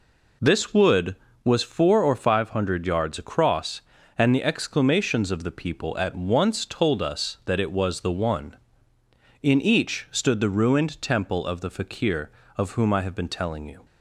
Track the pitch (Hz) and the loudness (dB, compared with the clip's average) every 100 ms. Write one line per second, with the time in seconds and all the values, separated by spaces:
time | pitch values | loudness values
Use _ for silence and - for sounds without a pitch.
0 | _ _ _ _ 123 202 - 208 196 98 | _ _ _ _ 2 2 2 4 6 6
1 | 90 95 _ _ 123 120 - - 170 214 | 2 -10 _ _ 2 2 0 2 4 4
2 | 151 123 123 110 110 110 98 90 87 82 | 2 0 2 2 0 -2 0 -2 0 0
3 | 80 71 - - 151 82 - - _ _ | -2 -6 -6 0 0 0 -4 -12 _ _
4 | _ - 117 127 151 - - 151 131 175 | _ 0 2 2 0 -4 -4 0 2 2
5 | - 120 95 90 85 - 87 80 80 - | 0 -2 -2 -4 -6 -8 -8 -6 -6 -4
6 | 92 90 90 123 202 220 - - 165 117 | -6 -4 0 2 2 -2 -10 0 0 0
7 | 78 73 - - - 92 92 95 92 87 | -4 -6 -10 -8 -4 -2 -2 -2 -2 -2
8 | 95 90 113 82 73 - _ _ _ _ | -4 -2 -2 -2 -6 -18 _ _ _ _
9 | _ _ _ _ 147 135 202 226 - - | _ _ _ _ 2 4 4 2 0 -8
10 | - - 143 110 107 98 117 143 160 - | -8 -2 0 2 0 2 2 2 0 -6
11 | - 117 95 90 85 87 90 - 98 - | -2 -2 0 -4 -2 -6 -6 -8 -10 -2
12 | 117 80 76 - _ - 98 - 110 101 | -2 -2 -6 -16 _ -6 -4 0 2 0
13 | 95 90 87 - 87 78 76 - _ _ | -2 -6 -8 -6 -6 -6 -12 -16 _ _